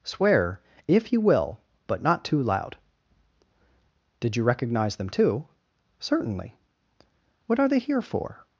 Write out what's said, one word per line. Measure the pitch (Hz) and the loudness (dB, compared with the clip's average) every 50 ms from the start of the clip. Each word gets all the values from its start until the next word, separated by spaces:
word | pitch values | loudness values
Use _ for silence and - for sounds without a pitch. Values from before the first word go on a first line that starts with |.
| _ | _
"Swear | - - - 190 208 190 113 87 87 95 - _ _ _ - _ | -16 -4 0 2 4 4 4 2 0 -4 -10 _ _ _ -12 _
if | - 165 220 226 - 247 | 2 2 2 2 2 -2
you | 233 | 2
will, | 214 202 151 104 73 - - - _ _ _ _ _ | 4 4 4 4 2 -2 -8 -14 _ _ _ _ _
but | - 104 - | -6 -4 0
not | - 151 170 - - | 2 0 0 0 0
too | - 156 147 | -2 -2 0
loud." | 127 110 95 95 - - - - _ _ _ _ _ _ _ _ _ _ _ _ _ _ _ _ _ _ _ _ _ _ _ _ _ _ _ _ | 2 0 0 -2 -2 -8 -14 -18 _ _ _ _ _ _ _ _ _ _ _ _ _ _ _ _ _ _ _ _ _ _ _ _ _ _ _ _
"Did | - 117 107 | -4 -2 0
you | 120 | 2
recognize | 113 120 120 - 135 117 117 110 110 107 - | 2 2 2 0 -2 -4 -2 -2 -2 -2 -4
them | - 95 95 | -6 -8 -6
too?" | - - 226 151 101 127 160 _ _ _ _ _ _ _ _ _ _ _ | 0 2 2 2 2 -2 -6 _ _ _ _ _ _ _ _ _ _ _
"Certainly." | - - 294 330 - 117 101 92 - 113 _ _ _ _ _ _ _ _ _ _ _ _ _ _ _ _ _ _ _ | -4 -2 -2 -2 -2 -4 -6 -6 -8 -12 _ _ _ _ _ _ _ _ _ _ _ _ _ _ _ _ _ _ _
"What | - 226 247 | -2 0 0
are | 277 269 | 2 2
they | 285 | 2
here | 254 - - 285 254 | 0 0 0 -2 -2
for?" | 202 - - 107 101 - - - - _ _ | -2 -2 -4 -6 -4 -6 -12 -18 -20 _ _